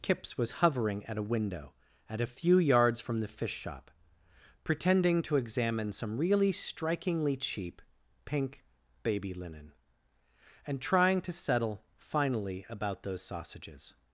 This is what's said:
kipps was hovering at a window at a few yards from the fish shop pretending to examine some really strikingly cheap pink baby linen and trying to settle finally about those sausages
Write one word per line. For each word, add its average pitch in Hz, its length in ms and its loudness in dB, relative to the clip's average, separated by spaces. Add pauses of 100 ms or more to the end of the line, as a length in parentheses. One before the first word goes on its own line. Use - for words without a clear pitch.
kipps - 360 -2
was 120 160 0
hovering 113 520 2
at 110 120 -4
a 110 60 -2
window 104 500 -2 (360)
at 110 120 -4
a 120 40 2
few 175 320 4
yards 120 420 6
from 113 220 -2
the 107 80 -2
fish - 260 -6
shop - 360 -10 (720)
pretending 175 580 2
to 151 140 0
examine 113 560 0
some 110 260 -6
really 196 340 2
strikingly 160 840 -2
cheap - 460 -6 (440)
pink 135 380 -4 (400)
baby 98 300 -2
linen 80 380 -12 (920)
and 139 140 -2
trying 185 420 4
to 175 100 -6
settle 117 500 0 (140)
finally 107 720 -2
about 104 360 -4
those 95 180 -4
sausages 80 720 -10 (200)